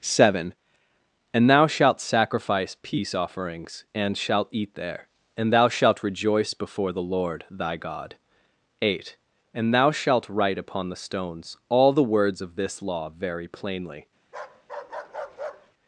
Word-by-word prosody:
Seven -, -, +4 dB, 0.8 s
And 120 Hz, +2 st, +6 dB
thou 145 Hz, +3 st, +9 dB
shalt 150 Hz, -, +4 dB
sacrifice -, -, 0 dB
peace 100 Hz, -, -4 dB
offerings, 85 Hz, -2 st, -6 dB
and 100 Hz, -2 st, -2 dB
shalt 100 Hz, 0 st, 0 dB
eat 105 Hz, -1 st, -5 dB
there; 90 Hz, -1 st, -9 dB, 0.3 s
and 110 Hz, 0 st, -1 dB
thou 120 Hz, +1 st, +7 dB
shalt 120 Hz, -, +3 dB
rejoice 105 Hz, +2 st, 0 dB
before 95 Hz, -3 st, -5 dB
the 95 Hz, -, -4 dB
LORD 90 Hz, -3 st, -4 dB
thy 85 Hz, -3 st, -5 dB
God. 80 Hz, -, -10 dB, 0.7 s
Eight -, -, -1 dB, 0.4 s
And 115 Hz, +1 st, 0 dB
thou 135 Hz, +4 st, +6 dB
shalt 120 Hz, -7 st, +1 dB
write 100 Hz, -2 st, 0 dB
upon 95 Hz, +1 st, -6 dB
the 90 Hz, -, -8 dB
stones 90 Hz, -4 st, -8 dB
all 130 Hz, +3 st, +6 dB
the 150 Hz, +2 st, +4 dB
words 100 Hz, -5 st, +1 dB
of 90 Hz, -3 st, -11 dB
this 95 Hz, 0 st, -5 dB
law 85 Hz, -5 st, -5 dB
very 85 Hz, +1 st, -7 dB
plainly. 90 Hz, -4 st, -9 dB
100 Hz, 135 wpm, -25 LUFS, 90-110 Hz, 0.8 s, thou